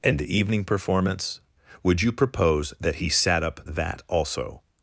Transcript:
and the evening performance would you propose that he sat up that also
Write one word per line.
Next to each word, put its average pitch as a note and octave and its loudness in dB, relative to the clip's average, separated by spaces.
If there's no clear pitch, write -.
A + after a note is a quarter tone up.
and C#3 4
the B2 -4
evening G#2 0
performance F#2+ 0
would F2+ 4
you A#2 2
propose E2 0
that E2+ 0
he E2+ -4
sat E2+ 0
up D#2+ -6
that D#2+ -6
also C#2 -4